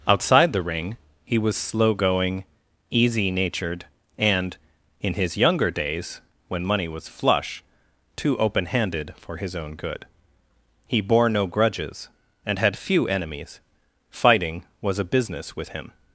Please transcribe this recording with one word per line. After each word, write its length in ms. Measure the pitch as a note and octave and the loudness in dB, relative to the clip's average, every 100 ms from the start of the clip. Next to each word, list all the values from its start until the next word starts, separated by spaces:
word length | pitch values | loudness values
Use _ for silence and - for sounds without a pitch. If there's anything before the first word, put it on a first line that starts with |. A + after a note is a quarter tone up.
| - | 2
Outside 460 | G2+ - C3 E3+ | 2 6 6 6
the 80 | G2+ | 2
ring 360 | E2+ E2 E2+ A2+ _ _ | -2 -4 -6 -10 _ _
he 140 | - A#2 | -2 0
was 180 | G#2+ | 0
slow 380 | - - A2 A2 | -2 -4 2 2
going, 500 | G2 F#2+ F#2 F#2 F#2 - _ _ _ _ | 4 2 2 0 -4 -8 _ _ _ _
easy 420 | A#2 A#2+ A2+ G2 | 2 2 2 0
natured, 540 | F#2 G2+ - F2 F2 - _ _ - | 0 -2 -2 -6 -6 -12 _ _ 0
and, 400 | G#2+ F#2+ F#2 - _ _ _ _ | 2 2 -2 -10 _ _ _ _
in 140 | G2+ | -4
his 240 | F2 F#2 - | -2 -2 2
younger 340 | C3 F3+ G2 | 2 2 -2
days, 500 | D#2+ D2 D#2+ - - _ _ _ | -2 -4 -4 -8 -14 _ _ _
when 180 | F2+ | -4
money 220 | F2+ G2+ E2+ | 0 -2 -2
was 200 | D#2+ - | -8 -12
flush, 560 | - C3+ D#2+ - - _ _ _ _ _ | -2 2 2 0 -14 _ _ _ _ _
too 220 | - D3+ B2 | -4 -2 0
open 280 | A2 G2+ | 0 0
handed 480 | F2 B2 G#2 E2+ D2+ - | -2 -2 -2 -4 -8 -12
for 200 | - E2 | -14 -8
his 180 | F#2+ | -6
own 200 | F2+ D#2 | -6 -8
good. 300 | D#2 E2 - - _ _ _ _ _ _ _ _ | -8 -8 -8 -14 _ _ _ _ _ _ _ _
He 140 | A#2 | -2
bore 280 | G2 A#2 A#2 | 4 4 4
no 180 | G#2+ F#2+ | 2 0
grudges 600 | G#2 A2 G2 D#2 - - _ _ _ | 2 2 0 -8 -10 -18 _ _ _
and 140 | - G2+ | -6 0
had 180 | G#2 G2+ | 0 0
few 300 | - F#3+ B2+ | 0 0 2
enemies. 540 | F#2+ E2 D2 D2+ - _ _ _ _ _ | -2 -4 -10 -12 -18 _ _ _ _ _
Fighting 560 | - B2+ A2 E2 E2+ - _ | 2 4 4 2 -6 -12 _
was 180 | G2+ F#2+ | -4 -2
a 60 | |
business 500 | F#2 C3 A2 D#2 - | 0 0 0 -6 -8
with 140 | - D#2+ | -10 -10
him. 220 | D#2+ - _ _ | -10 -12 _ _